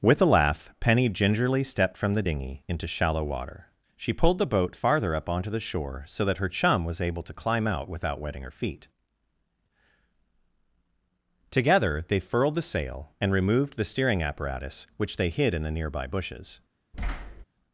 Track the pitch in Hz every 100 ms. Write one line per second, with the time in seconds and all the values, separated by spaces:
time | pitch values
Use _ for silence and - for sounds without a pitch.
0 | 131 - 180 95 73 76 - _ 123 117
1 | 123 95 101 107 123 135 131 - 95 -
2 | 101 104 92 73 65 67 - 85 80 -
3 | 85 80 76 65 65 - - _ _ _
4 | - - 165 180 196 107 90 - 120 151
5 | 98 78 - 87 95 110 - 90 69 67
6 | 71 - 98 90 98 - 175 117 82 82
7 | 87 85 - - 110 117 110 80 71 80
8 | 82 71 73 71 65 - 110 69 - _
9 | _ _ _ _ _ _ _ _ _ _
10 | _ _ _ _ _ _ _ _ _ _
11 | _ _ _ _ _ 139 123 185 101 76
12 | 78 98 - 117 143 156 - - 67 65
13 | 69 _ 101 95 92 120 139 - 104 -
14 | 131 120 73 - 71 65 67 - - -
15 | 104 - 90 107 135 85 78 80 78 69
16 | 65 95 - 62 - - _ _ _ -
17 | - - - - - _ _